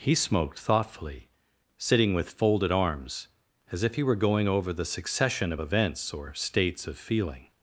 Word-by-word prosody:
He 155 - +4
smoked 85 - +1
thoughtfully, 105 - -2 0.5
sitting 115 -6 +4
with 85 - -2
folded 105 -4 +2
arms, 80 -9 -1 0.4
as 90 +4 -4
if 115 0 +1
he 145 - -2
were 130 -4 +3
going 105 0 +2
over 95 -2 0
the - - -4
succession 85 - -1
of 80 - -6
events 95 +3 -1
or 70 0 -10
states 90 -2 -1
of - - -8
feeling. 85 - -4
95 Hz, 165 wpm, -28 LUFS, 80-110 Hz, 0.5 s, He